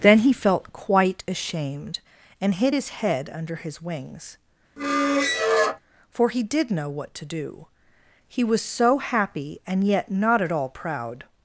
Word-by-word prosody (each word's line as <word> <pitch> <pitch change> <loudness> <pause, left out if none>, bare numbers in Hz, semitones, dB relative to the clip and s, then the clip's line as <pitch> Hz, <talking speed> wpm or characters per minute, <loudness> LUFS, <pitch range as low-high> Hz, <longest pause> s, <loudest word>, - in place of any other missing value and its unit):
Then 210 +2 +10
he 265 +4 +6
felt 200 -6 +1
quite 190 -2 +2
ashamed, 160 -4 -5 0.4
and 195 +1 +2
hid 260 +9 +2
his 265 -3 0
head 175 - -2
under 165 +1 -7
his 155 -2 -10
wings, 165 -5 -10 1.8
for 235 -1 +3
he 245 0 -1
did 295 +5 0
know 155 -7 -2
what 145 -1 -9
to 160 - -10
do; 155 -1 -9 0.6
he 250 - -1
was 225 -2 +2
so 250 +3 +3
happy, 195 - -2
and 190 +1 0
yet 200 -1 +2
not 220 +3 +3
at 175 -1 -1
all 140 -5 -1
proud. 130 -5 -7
190 Hz, 150 wpm, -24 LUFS, 155-225 Hz, 1.8 s, Then